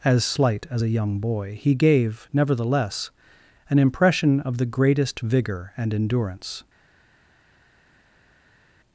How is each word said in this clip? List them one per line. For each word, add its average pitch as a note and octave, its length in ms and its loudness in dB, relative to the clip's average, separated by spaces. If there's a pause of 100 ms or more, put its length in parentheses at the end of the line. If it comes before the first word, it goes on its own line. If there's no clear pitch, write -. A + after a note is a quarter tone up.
As B2+ 220 4
slight A#2+ 460 0
as A#2 120 -2
a A2+ 80 0
young G#2+ 300 0
boy, G#2 420 -4
he C#3+ 140 2
gave, B2+ 580 2
nevertheless, C3+ 800 -2 (580)
an C#3+ 100 4
impression C#3 640 2
of B2+ 160 -4
the B2 80 -2
greatest C3+ 560 0
vigor G#2+ 580 -2
and A2+ 180 -4
endurance. G#2+ 680 -4 (2250)